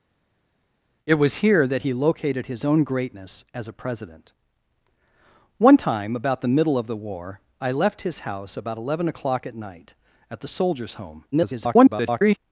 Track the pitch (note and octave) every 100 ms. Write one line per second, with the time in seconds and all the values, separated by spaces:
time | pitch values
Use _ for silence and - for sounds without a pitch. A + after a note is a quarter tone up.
0 | _ _ _ _ _ _ _ _ _ _
1 | - D#3 C#3+ - G#3+ F#3+ C3 C3 C#3 B2
2 | D3 - D3 C3 A#2+ A#2 C#3+ D#3 C3+ C3
3 | B2+ G2+ F#2+ - - B2 A2 - B2+ A#2
4 | G2 D#2 _ _ _ _ _ _ _ _
5 | _ _ _ _ _ _ A3+ C#4 D#3+ A2
6 | G#2 A#2+ C3+ B2+ B2 C3+ D#3 C3 A2+ G#2+
7 | G#2+ F2+ F2+ G2 _ _ B2+ C3+ G3 -
8 | F#3 - - G2 G2 - A2 A2+ A#2+ D#3+
9 | E3+ - C#3 B2+ C3+ A2+ G#2 E2+ - _
10 | _ _ _ A2 C3 - F#3 C#3+ A2+ -
11 | F2+ D#2 _ D3 E3+ A#2+ A#2+ A3+ C4 G#2+
12 | A#2 A#2+ G#3+ G3+ _